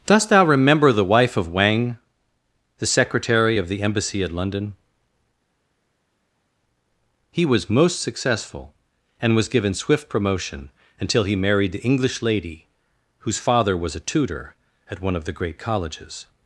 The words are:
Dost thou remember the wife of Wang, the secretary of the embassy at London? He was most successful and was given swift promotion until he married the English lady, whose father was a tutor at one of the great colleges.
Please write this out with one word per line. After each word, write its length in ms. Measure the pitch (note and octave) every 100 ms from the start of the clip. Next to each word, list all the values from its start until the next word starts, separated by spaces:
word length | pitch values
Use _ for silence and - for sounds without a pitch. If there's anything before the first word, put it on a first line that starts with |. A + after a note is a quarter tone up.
| -
Dost 220 | G#3 -
thou 140 | G3+
remember 480 | E3+ C#3 C3+ D3+ D3
the 140 | G#2
wife 320 | F#2 A2+ B2 -
of 120 | E2
Wang, 480 | F2+ G2+ A2 A#2+ A#2 _ _ _ _ _ _ _ _
the 80 | A2
secretary 720 | - B2 B2+ - A2+ A2+ A2
of 100 | F2
the 140 | G2
embassy 420 | G#2 G#2 - G2+
at 80 | F2
London? 440 | E2 F#2+ G2 G#2 G2 _ _ _ _ _ _ _ _ _ _ _ _ _ _ _ _ _ _ _ _ _ _ _ _ _
He 160 | - E3
was 240 | A2+ -
most 320 | A2+ F3 -
successful 720 | - - C#3 A2 - C#2+ C2+ _ _ _ _ _
and 140 | A#2 A2+
was 120 | G#2+
given 280 | B2 G2+ F#2
swift 340 | - D3 -
promotion 640 | A2+ G2+ F#2+ - C#2+ C#2 _ _ _
until 240 | F#2+ A#2+
he 120 | G2 G2+
married 380 | G2 G2+ G2
the 100 | F2
English 400 | A#2 C3+ C3 -
lady, 420 | A#2 G#2+ F2 D#2+ _ _ _ _ _ _
whose 180 | A#2 G2+
father 400 | - A#2+ G#2 F2+
was 180 | E2+ -
a 40 |
tutor 560 | - D#3+ A#2+ D2 - _ _ _ _
at 120 | F#2
one 140 | F#2+ F2+
of 100 | D#2+
the 60 |
great 280 | F2 F2 D#2
colleges. 680 | - G#2+ E2 - - - - _